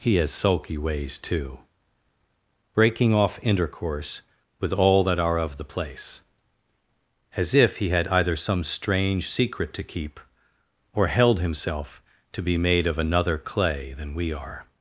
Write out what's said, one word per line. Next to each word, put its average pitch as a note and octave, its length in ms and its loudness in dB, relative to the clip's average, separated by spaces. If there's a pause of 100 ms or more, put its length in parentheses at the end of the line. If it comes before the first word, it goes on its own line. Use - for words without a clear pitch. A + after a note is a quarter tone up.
He A#2 140 2
has D#2+ 160 2
sulky E2+ 480 0
ways D2 400 -4
too C2+ 400 -6 (1120)
breaking A2 400 4
off G#2 300 2
intercourse E2 800 -2 (360)
with F2+ 140 -2
all F#2+ 300 6
that F2+ 160 2
are E2+ 180 0
of D#2 200 -4
the - 140 -12
place, - 520 -10 (1160)
as F#2+ 200 -2
if B2+ 220 4
he G2 120 -2
had E2+ 200 0
either F2+ 280 2
some F#2 260 -2
strange F#2+ 640 -2
secret - 460 -4
to G2 100 -8
keep, - 380 -10 (720)
or G2+ 140 2
held A2+ 320 4
himself D#2 640 -4 (300)
to F2+ 100 -6
be E2+ 160 0
made F2 260 2
of E2 140 0
another E2 400 0
clay C#2+ 580 -4
than D2 160 -8
we E2 220 -4
are. C#2+ 320 -12 (140)